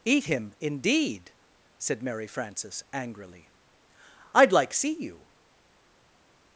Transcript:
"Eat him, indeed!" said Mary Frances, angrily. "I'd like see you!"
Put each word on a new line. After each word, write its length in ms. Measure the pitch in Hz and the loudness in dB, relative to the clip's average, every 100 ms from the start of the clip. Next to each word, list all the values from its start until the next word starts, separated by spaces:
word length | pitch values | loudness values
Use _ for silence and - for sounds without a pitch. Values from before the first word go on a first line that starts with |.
"Eat 220 | 220 285 | 4 2
him, 300 | 160 139 107 - | 2 -2 -2 -6
indeed!" 720 | 151 143 147 311 160 101 90 _ _ _ _ _ | -6 0 2 2 0 -4 -14 _ _ _ _ _
said 240 | - 120 | -4 -4
Mary 260 | 127 110 110 | -4 -6 -8
Frances, 540 | - 110 98 107 - - | -8 -8 -8 -12 -14 -10
angrily. 560 | 139 123 101 95 87 85 _ _ _ _ _ - - - | -8 -8 -10 -16 -18 -20 _ _ _ _ _ -20 -20 0
"I'd 180 | - 262 | 6 8
like 220 | 180 131 | 6 4
see 280 | - 294 320 | -2 -4 -4
you!" 280 | 127 85 - _ _ _ _ _ _ _ _ _ _ _ _ | -8 -12 -20 _ _ _ _ _ _ _ _ _ _ _ _